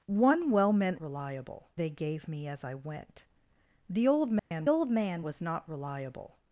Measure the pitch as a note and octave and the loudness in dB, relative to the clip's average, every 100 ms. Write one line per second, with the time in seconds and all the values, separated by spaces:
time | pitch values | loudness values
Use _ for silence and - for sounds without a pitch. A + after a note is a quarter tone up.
0 | - G3+ B3+ E4 E4 G3+ G3+ G#3 F#3+ F3+ | -2 4 6 6 4 4 6 4 2 -2
1 | D#3 C#3 C#3 C3+ B2 - _ - D#3+ D3 | -8 -8 -8 -8 -10 -14 _ -4 -4 -2
2 | D3+ D#3 - D3+ D3 C#3 C3 C3+ C#3+ D3+ | -4 -4 -8 -8 -8 -8 -10 -10 -10 -12
3 | - - _ _ _ _ _ _ - F#3 | -14 -20 _ _ _ _ _ _ -6 2
4 | B3+ D4 C#4 G#3+ _ E3 D#3+ D#4+ C#4+ A3+ | 4 4 2 0 _ 0 2 2 2 2
5 | G3+ E3+ D#3 - E3+ E3 - D3+ C#3+ C#3 | 0 -2 -6 -6 -4 -6 -6 -8 -6 -6
6 | C3+ - - _ _ | -8 -10 -16 _ _